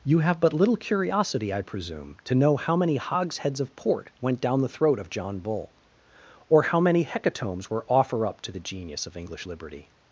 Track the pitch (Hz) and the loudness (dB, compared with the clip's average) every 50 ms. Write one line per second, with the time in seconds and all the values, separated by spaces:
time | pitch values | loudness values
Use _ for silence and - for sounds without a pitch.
0 | _ 135 156 170 151 175 175 165 170 160 156 156 185 233 233 - - - 214 196 | _ 4 4 4 4 2 2 4 2 2 4 4 4 4 2 -2 0 -2 0 0
1 | 185 180 190 202 202 - - 120 107 101 98 101 101 - - 101 85 85 80 76 | 0 0 0 0 0 0 -2 -2 -2 -2 -2 -4 -4 -4 -6 -8 -6 -6 -8 -10
2 | 71 73 71 - _ - 127 131 139 151 147 135 - - 165 180 180 170 147 117 | -10 -14 -16 -16 _ 0 4 4 6 4 4 2 0 0 0 2 2 0 0 -2
3 | - - - 180 185 170 - - - 143 135 131 139 - _ - - 220 165 101 | -2 -2 -2 -2 -2 -4 -6 -4 -4 -4 -2 -2 -6 -6 _ -4 -2 0 0 0
4 | - - _ _ 123 131 131 123 - 123 127 135 135 123 - - 156 156 135 101 | -4 -14 _ _ -2 -2 0 0 0 0 2 2 0 -2 0 2 4 4 4 2
5 | 95 85 - 107 95 98 98 95 87 110 110 98 80 - _ _ _ _ _ _ | -2 -8 -8 -6 -6 -6 -6 -6 -4 -4 -4 -4 -6 -10 _ _ _ _ _ _
6 | _ _ _ - - - - - - _ 160 156 - - - 170 175 180 170 170 | _ _ _ -20 -20 -20 -20 -20 0 _ 4 4 6 4 2 4 4 4 4 4
7 | 156 - - 220 - - - - 127 104 90 92 95 - 110 113 - - 123 131 | 2 0 -4 -2 -2 -2 -2 -2 -6 -4 -4 -6 -6 -4 -6 -6 -2 2 2 2
8 | 127 - 127 113 110 101 - - - - 90 92 82 - 95 92 90 82 73 - | 4 2 0 0 0 -2 -2 -6 -12 -12 -10 -10 -10 -10 -10 -10 -10 -10 -10 -10
9 | - - - 87 85 82 82 - - 92 85 78 80 76 73 71 - _ _ _ | -10 -10 -10 -12 -10 -10 -12 -12 -10 -12 -12 -12 -12 -14 -14 -14 -16 _ _ _
10 | _ _ | _ _